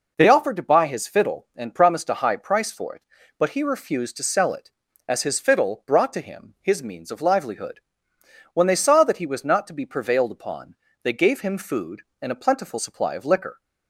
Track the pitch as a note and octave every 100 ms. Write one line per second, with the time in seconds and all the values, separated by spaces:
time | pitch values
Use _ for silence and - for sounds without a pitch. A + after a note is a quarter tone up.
0 | _ - F3 C#4+ D4 F#3 C3 D#3 D#3 B2
1 | - G3+ D3+ D2 _ - A#2 - F3 E3
2 | - A2+ B2 G2+ - G#3 G#3+ - F2+ -
3 | _ _ _ _ D3+ C#4 D4 C4 - C3+
4 | A#2+ - - - E3 F2+ _ _ _ _
5 | - B2+ C#3+ C#3 - C4+ G2+ G#2+ - D3
6 | B3+ F3+ A#2 - - _ - F#3+ A#2+ F2
7 | E2 A2+ D#3+ F#3+ C3+ F#2 F#2+ - _ _
8 | _ _ _ - _ - F3+ F3+ - D#4
9 | D4+ - D#3+ C3 C#3+ F#3 G3+ D3+ B2+ C#3+
10 | A#2 B2+ A#2+ - G#2+ D2+ C2 _ _ _
11 | B2 A#2 F#3 C#4 G3 G3 - C3 E2 G#2
12 | _ _ C3 B2 - C4+ F#3+ - - _
13 | F2+ D#2+ C3 F#3 - - _ _